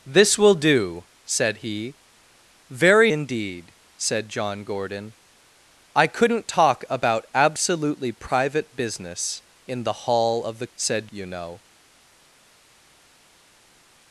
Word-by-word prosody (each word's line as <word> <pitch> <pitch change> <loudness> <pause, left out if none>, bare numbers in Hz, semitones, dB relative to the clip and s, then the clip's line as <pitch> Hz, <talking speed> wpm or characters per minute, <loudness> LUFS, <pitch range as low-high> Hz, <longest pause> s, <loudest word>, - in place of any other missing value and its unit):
"This 195 +10 +6
will 205 -1 +7
do," 105 - +1 0.2
said 110 -1 0
he. 110 +4 -9 0.7
"Very 200 - +6
indeed," 110 - -6 0.2
said 110 0 -2
John 105 -2 -6
Gordon. 100 +2 -9 0.8
"I - - +6
couldn't 235 +6 0
talk 170 -3 +2
about 115 -4 0
absolutely 150 -2 +1
private 135 +6 -3
business 100 -9 -5 0.2
in 125 -2 -8
the 115 - -6
hall 115 -1 0
of 115 0 -8
the 125 - -9
said, 110 0 -2
you 100 -3 -13
know." 85 -1 -12
115 Hz, 105 wpm, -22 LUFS, 105-150 Hz, 0.8 s, will